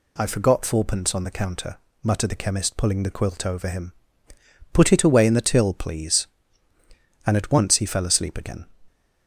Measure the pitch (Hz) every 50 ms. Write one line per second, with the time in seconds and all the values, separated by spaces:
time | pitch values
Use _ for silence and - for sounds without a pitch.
0 | _ _ _ - 110 - - 101 98 131 127 - - - - 110 107 - - 98
1 | 92 - - 95 90 92 - - 104 92 90 - - 85 - _ _ _ _ _
2 | - 107 101 - - 101 92 - - 104 98 98 - - _ - - 107 98 98
3 | 98 98 - - 107 98 - - - 98 90 87 - 90 87 92 87 87 _ _
4 | _ _ _ _ _ _ - _ _ _ _ _ - _ - - 160 - 196 -
5 | - 160 131 117 110 110 113 117 - - - 127 107 98 92 _ - - 82 80
6 | 80 82 - - - _ _ _ _ _ _ _ _ _ _ _ _ _ - _
7 | _ _ _ _ _ 110 107 104 101 - - 117 104 92 - - 107 - - 95
8 | 90 90 - - 82 82 - - - - - - 85 - - _ - - _ _
9 | _ _ _ _ _